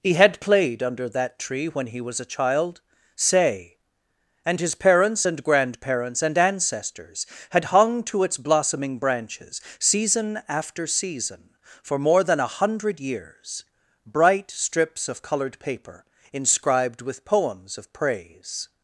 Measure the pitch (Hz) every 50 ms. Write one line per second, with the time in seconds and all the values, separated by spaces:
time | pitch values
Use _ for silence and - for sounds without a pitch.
0 | - 196 175 165 196 208 - - - 196 208 196 180 131 117 110 127 123 123 120
1 | 127 120 - 131 127 123 _ - - - 131 131 151 160 - 143 131 113 113 123
2 | 120 120 117 - 123 _ - - 135 127 135 151 170 175 170 - _ _ _ _
3 | _ _ _ - - - 185 185 180 143 104 95 87 85 _ _ _ _ _ _
4 | _ _ _ _ _ _ _ _ _ 165 180 170 175 165 - _ - 190 180 175
5 | 190 214 226 208 - 185 165 143 - 156 147 139 135 127 117 _ - 135 131 120
6 | 120 123 123 - 160 156 151 170 175 190 196 185 - - 131 107 - - _ -
7 | 82 - - - - - - - - _ - 185 - - 180 196 220 226 240 240
8 | 233 - - 202 190 180 - - 120 147 156 156 147 - - 139 139 135 131 117
9 | 139 135 127 120 113 104 - - - - - - - - - _ - - - 208
10 | 220 208 - 233 214 214 214 214 - - 147 151 156 - _ - 165 151 - -
11 | - 185 160 123 107 - - 85 _ _ _ _ _ - - - _ - 147 139
12 | 139 151 170 185 190 185 170 143 131 117 - - 190 208 220 214 202 214 190 151
13 | 135 135 127 101 87 76 - _ _ - - - - _ _ _ _ _ _ _
14 | _ 110 - 147 160 180 196 196 202 - - - - - - 165 160 160 _ -
15 | - - 123 - - - 151 143 135 131 - _ - 143 127 - _ - - -
16 | _ _ _ _ _ _ - 139 135 - - - - 147 131 127 127 123 117 -
17 | 120 131 131 - _ - 208 208 175 127 101 92 92 98 - - 107 _ _ -
18 | 151 139 120 95 85 82 82 - _ - - - - _ _ _